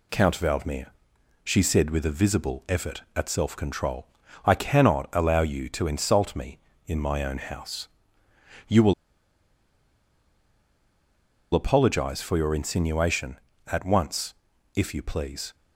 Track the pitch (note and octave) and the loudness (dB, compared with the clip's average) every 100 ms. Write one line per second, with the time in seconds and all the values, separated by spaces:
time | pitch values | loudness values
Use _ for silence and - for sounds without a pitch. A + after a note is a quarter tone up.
0 | _ - F#2+ - D#2+ C#2+ E2 C2+ C2+ _ | _ 2 2 2 -2 -2 -4 -8 -10 _
1 | _ _ _ _ - G#2 F2+ G2 D2+ D#2 | _ _ _ _ 0 2 4 2 2 0
2 | D#2+ D2 G2+ G2 C2+ C2 - F2+ - - | -2 0 2 2 -2 -8 -4 -4 -4 -12
3 | _ - - - D2 - D2 - D2 B1+ | _ -6 -4 -2 -2 -4 -8 -4 -4 -6
4 | - _ _ - - F#2 - C#3+ B2+ C#2+ | -14 _ _ -2 2 2 4 4 6 4
5 | C2+ F2 E2 E2 D#2+ C#2 B1 - E2 D2 | -2 0 2 2 2 -2 -8 -6 -4 -4
6 | - G#2 G2 - C2 - _ _ - D#2+ | 2 2 2 -8 -12 -16 _ _ -6 -4
7 | D2 D2 C#2 C#2+ - - - - - _ | -2 -2 -4 -6 -10 -12 -12 -12 -14 _
8 | _ _ _ _ _ - _ G#2+ G#2+ F2 | _ _ _ _ _ -20 _ 6 6 4
9 | _ _ _ _ _ _ _ _ _ _ | _ _ _ _ _ _ _ _ _ _
10 | _ _ _ _ _ _ _ _ _ _ | _ _ _ _ _ _ _ _ _ _
11 | _ _ _ _ _ E2 - C#3 B2 - | _ _ _ _ _ -2 2 4 4 2
12 | C2+ D2+ - F2 D#2 D#2 - F#2+ E2 D#2 | -4 -6 -2 -2 0 -2 -2 -2 0 0
13 | E2+ - C2 C2 _ _ - E2+ F#2 G2 | 0 -2 -6 -16 _ _ -6 -6 2 0
14 | D2+ - - _ _ _ _ - - - | 0 -8 -10 _ _ _ _ -4 -4 -4
15 | - - C#2+ C#2+ - _ _ | -6 -6 -8 -10 -14 _ _